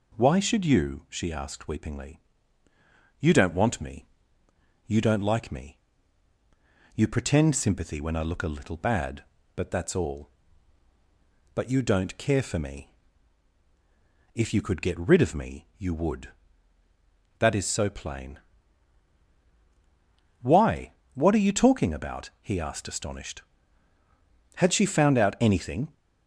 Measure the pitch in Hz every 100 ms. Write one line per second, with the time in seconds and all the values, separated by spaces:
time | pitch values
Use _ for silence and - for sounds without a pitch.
0 | _ 104 123 185 196 226 170 110 71 69
1 | _ - 87 78 69 - - 76 80 71
2 | 69 80 _ _ _ _ _ _ _ _
3 | _ _ 151 156 92 90 113 - 67 71
4 | _ _ _ _ _ _ _ _ - 107
5 | 110 107 101 113 - 67 69 _ _ _
6 | _ _ _ _ _ _ _ _ _ -
7 | 107 123 - 147 160 135 - 87 85 76
8 | 78 80 80 85 85 73 - 82 117 104
9 | 67 71 _ _ _ - 90 95 - 95
10 | 78 71 73 _ _ _ _ _ _ _
11 | _ _ _ _ _ - - 131 120 98
12 | 95 - - 139 - 87 71 67 - _
13 | _ _ _ _ _ _ _ _ _ _
14 | _ _ _ - 110 107 - 87 92 85
15 | 87 180 120 73 64 69 _ _ 92 80
16 | 80 62 - _ _ _ _ _ _ _
17 | _ _ _ _ 113 107 - - 104 -
18 | 80 69 65 - _ _ _ _ _ _
19 | _ _ _ _ _ _ _ _ _ _
20 | _ _ _ _ 123 175 214 76 64 _
21 | _ 127 170 220 196 196 247 262 107 76
22 | 71 64 - _ - 92 76 - - -
23 | - 67 - - _ _ _ _ _ _
24 | _ _ _ _ _ - 185 - 196 -
25 | 147 127 101 - 117 95 - 90 156 _
26 | _ _